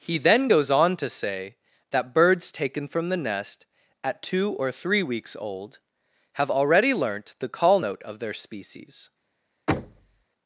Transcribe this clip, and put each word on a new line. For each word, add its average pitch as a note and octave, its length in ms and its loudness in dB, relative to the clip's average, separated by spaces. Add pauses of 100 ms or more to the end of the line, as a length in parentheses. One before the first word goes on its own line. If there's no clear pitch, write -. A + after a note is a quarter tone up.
He E3+ 160 -4
then G#3+ 320 4
goes D3+ 240 4
on E3 240 4
to C#3 140 -6
say G2 480 -6 (340)
that B2+ 240 -2
birds F3 380 4
taken C#3+ 340 -4
from E3+ 220 -4
the F#3 80 -2
nest G#2+ 500 -6 (360)
at C3+ 180 -4
two G3 380 -2
or C3 100 0
three F#3+ 320 -2
weeks B2 340 -6
old G2+ 440 -10 (540)
have C#3 180 -2
already E3+ 420 4
learnt G#2+ 460 -4
the B2+ 100 -6
call F#3 300 4
note G#2 260 -4
of G#2+ 160 -12
their G#2+ 140 -6
species. - 760 -12 (1400)